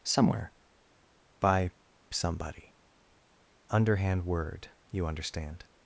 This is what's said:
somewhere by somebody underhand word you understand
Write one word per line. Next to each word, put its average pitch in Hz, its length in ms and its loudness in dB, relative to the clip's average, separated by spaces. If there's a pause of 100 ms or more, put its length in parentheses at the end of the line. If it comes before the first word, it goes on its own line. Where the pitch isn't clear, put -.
somewhere - 500 2 (840)
by 95 320 4 (380)
somebody - 640 -6 (960)
underhand 98 560 2
word 85 440 -4 (220)
you 92 140 -2
understand 78 600 -6 (200)